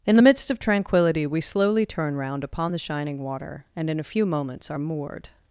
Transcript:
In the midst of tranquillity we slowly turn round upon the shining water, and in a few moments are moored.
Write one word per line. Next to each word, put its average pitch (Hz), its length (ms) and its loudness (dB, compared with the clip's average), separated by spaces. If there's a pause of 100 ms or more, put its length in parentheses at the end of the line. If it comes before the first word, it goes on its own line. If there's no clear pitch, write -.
In 208 80 4
the 226 80 10
midst 262 280 6
of 247 100 -4
tranquillity 175 680 2
we 156 140 -2
slowly 208 440 2
turn 151 300 -4
round 139 300 -4
upon 170 280 -4
the 170 80 -4
shining 147 400 -6
water, 139 460 -10 (100)
and 160 140 -4
in 156 100 -2
a 151 60 -6
few 214 220 0
moments 143 440 -4
are 151 80 -6
moored. 151 520 -8 (200)